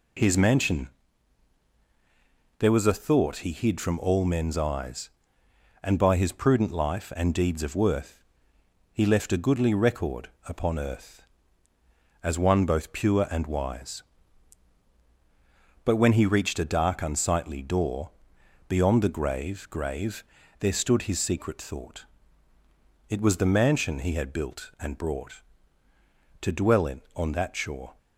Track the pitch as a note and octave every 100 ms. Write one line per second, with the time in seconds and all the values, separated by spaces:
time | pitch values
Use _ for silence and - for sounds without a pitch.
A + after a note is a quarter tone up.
0 | _ - G#2+ F2+ G2 C3 - D#2 C2+ _
1 | _ _ _ _ _ _ _ _ _ _
2 | _ _ _ _ _ _ A2 A2+ G#2 G2
3 | - D3+ D2 - F2 D#2+ A#2 F2+ - E2+
4 | F#2 F#2+ F2+ E2+ D#2+ D#2 D2+ C#2 B1+ B1
5 | - _ _ _ _ _ _ _ - F#2+
6 | F#2+ F#2 F#2 - C#3 B2+ G2+ E2 D2+ F2+
7 | - F2 F2 E2 F2+ D#2 D2+ F2+ G#2+ C#2+
8 | - _ _ _ _ _ _ _ _ -
9 | G#2 G#2+ - F2+ B2 C3+ B2 G#2 A#2 -
10 | D#2+ B1 - _ - - F2 D#2+ C#2 C2
11 | - - _ _ _ _ _ _ _ _
12 | _ _ F2 E2 F#2 G2 F2 D#2+ - -
13 | G#2+ G2+ G2 E2 D#2 D2+ C2 C2 - -
14 | _ _ _ _ _ _ _ _ _ _
15 | _ _ _ _ _ _ _ _ - A2+
16 | A#2 A2+ G2+ G2+ F#2 - D#2+ E2 E2+ F2
17 | D#2+ D2 - E2+ D#2+ C#2 C2+ F2+ D#2 B1+
18 | - _ _ _ _ _ _ F2+ F#2 A#2
19 | G2+ D#2+ C#2+ C2 D2+ G2 - - C#2 C#2
20 | G#2+ - _ _ _ _ G2+ F2+ - A#2+
21 | - F2+ - F2 - - - C#2+ A#1+ -
22 | - _ _ _ _ _ _ _ _ _
23 | _ G#2 G#2+ F2+ F#2 G2+ B2+ D3+ - C#2+
24 | F2 D#2 C#2 D#2 C#2 - - _ D2+ C#2
25 | D#2+ C#2 - - _ _ _ _ _ _
26 | _ _ _ _ - D#2+ G2+ A2+ D#2 C2
27 | _ - D#2+ D#2 F#2 - - C2+ B1+ _
28 | _